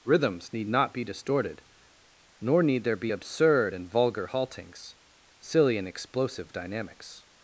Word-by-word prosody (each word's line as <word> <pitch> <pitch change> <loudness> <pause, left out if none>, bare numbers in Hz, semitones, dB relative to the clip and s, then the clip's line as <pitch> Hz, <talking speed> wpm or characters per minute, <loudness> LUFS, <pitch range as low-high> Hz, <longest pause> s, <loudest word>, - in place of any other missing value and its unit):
Rhythms 85 -1 +2
need 110 -2 -5
not 130 +6 +2
be 125 - -4
distorted, 135 +2 -3 0.8
nor 155 +11 +4
need 130 -6 +2
there 115 -2 +1
be 115 0 -3
absurd 155 0 +3
and 90 -1 -10
vulgar 120 +2 +1
haltings, 130 0 -6 0.5
silly 140 -8 +4
and 95 -2 -4
explosive 130 +7 -5
dynamics. 100 +3 -9
120 Hz, 135 wpm, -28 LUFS, 105-130 Hz, 0.8 s, nor